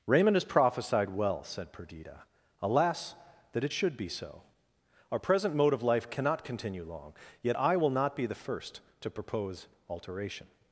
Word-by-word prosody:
"Raymond 185 - +7
has 185 - +3
prophesied 125 -5 +3
well," 100 0 -1
said - - -9
Perdita, 80 -1 -16 0.4
"alas, 170 +6 +2 0.4
that 115 - -1
it 145 +1 -1
should 160 -1 0
be 100 -5 -5
so! - - -9 0.7
our - - 0
present 195 -2 +2
mode 145 -1 +6
of 125 - -2
life 120 -1 +2
cannot 145 +5 0
continue 110 -8 -7
long, 80 -2 -13 0.3
yet 120 0 0
I 175 - +4
will 155 -5 +4
not 140 +2 +1
be 125 - -1
the 110 -3 -6
first - - -8 0.2
to - - -6
propose 95 -5 -6 0.2
alteration. 90 +3 -8
120 Hz, 170 wpm, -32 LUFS, 100-145 Hz, 0.7 s, Raymond